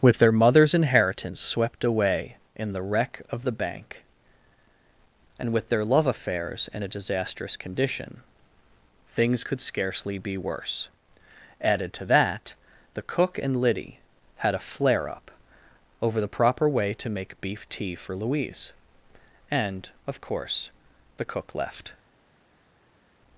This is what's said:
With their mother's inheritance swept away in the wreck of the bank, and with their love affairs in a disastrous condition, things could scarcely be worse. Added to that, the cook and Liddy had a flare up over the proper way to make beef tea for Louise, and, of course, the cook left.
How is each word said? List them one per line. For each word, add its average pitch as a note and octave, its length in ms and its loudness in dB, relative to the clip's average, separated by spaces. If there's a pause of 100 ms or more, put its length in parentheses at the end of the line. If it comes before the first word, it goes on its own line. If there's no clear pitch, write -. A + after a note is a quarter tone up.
With B2 160 8
their A2+ 140 8
mother's B2+ 420 8
inheritance A#2 640 2
swept - 440 -2
away G#2 500 2 (220)
in G#2+ 180 -4
the F#2 80 -4
wreck G#2 480 -2
of A#2+ 160 -6
the B2 80 0
bank, G#2 520 -8 (1300)
and A#2+ 160 -4
with A2+ 180 -2
their G#2+ 140 2
love C#3+ 220 4
affairs F2 680 -4
in G#2 120 -6
a F#2+ 40 -6
disastrous G2 680 -4
condition, - 600 -4 (1000)
things A#2+ 260 2
could - 200 -4
scarcely G2 580 -2
be G2 180 -4
worse. - 520 -6 (760)
Added F#2+ 320 0
to G2 100 -4
that, G#2+ 480 2 (400)
the G#2+ 100 -8
cook - 400 -2
and C3+ 140 0
Liddy A#2+ 400 0 (420)
had G2+ 160 2
a F2+ 40 -2
flare G#2 500 0
up - 220 -14 (720)
over A2+ 180 2
the G#2 80 0
proper B2+ 400 2
way G#2+ 300 2
to - 100 -4
make G2 320 -6
beef - 300 -6
tea F#2 240 -4
for F#2+ 200 -8
Louise, A#2 580 -4 (800)
and, G2 380 -2 (180)
of - 140 -8
course, - 480 -4 (480)
the - 80 -4
cook - 300 -8
left. - 380 -6 (1500)